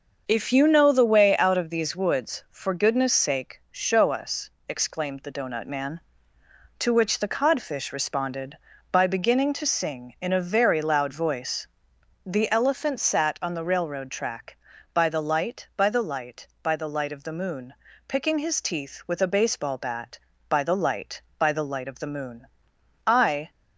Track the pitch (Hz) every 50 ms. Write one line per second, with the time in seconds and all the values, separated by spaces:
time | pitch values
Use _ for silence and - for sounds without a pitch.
0 | _ _ _ _ _ - 220 220 - - 247 262 285 311 311 302 294 285 269 254
1 | 240 220 220 214 208 202 196 - 170 185 185 180 170 160 165 165 160 147 - 175
2 | 190 175 147 131 117 - - - - _ _ - - 190 185 165 202 214 226 254
3 | 262 254 - - - 151 139 135 131 _ - _ _ _ - - - - 226 226
4 | 202 156 135 110 - - - - - - _ _ _ - 156 - - - - 165
5 | 151 143 139 139 - 143 131 147 131 127 123 117 - - 143 135 135 139 156 170
6 | _ _ _ _ _ _ _ _ _ _ - - - - _ _ - 240 233 226
7 | 220 214 - - 214 202 - - 277 311 330 - - - 156 135 - - - 139
8 | - - - 139 135 131 127 135 135 135 147 _ _ - - - _ _ - 185
9 | 190 185 190 185 180 226 247 262 277 285 285 - 302 - - - 190 156 135 123
10 | 123 123 - _ 180 185 185 185 180 175 196 226 247 214 170 156 151 160 151 147
11 | 143 139 139 147 165 160 143 120 - - - - - _ _ _ _ _ _ _
12 | _ _ _ _ _ 185 175 214 220 - - 226 247 269 277 - - 302 277 214
13 | - - - 175 156 156 - - 175 170 175 165 165 175 185 180 175 151 143 135
14 | 135 131 - - 147 123 117 113 _ - - _ _ - - - - _ _ 170
15 | 165 160 156 160 151 151 156 160 180 233 - - - _ _ - 196 208 208 247
16 | 226 165 143 131 123 123 - - - _ _ _ _ 165 160 151 160 151 147 151
17 | 147 147 147 139 - 160 160 165 190 190 160 131 123 127 - _ _ - - -
18 | _ - - 269 - 311 311 302 285 330 311 - - - 180 151 139 - - -
19 | - - 175 170 190 180 196 202 220 226 - - 147 143 131 127 - 127 117 120
20 | 117 _ - - _ _ _ _ _ _ 156 147 139 156 185 202 170 139 117 98
21 | - _ - - _ _ _ _ 160 151 151 156 151 139 139 131 127 135 127 -
22 | 151 147 147 143 135 123 117 117 127 _ _ _ _ _ _ _ _ _ _ _
23 | _ 208 233 254 233 165 147 143 156 - _ _ _ _ _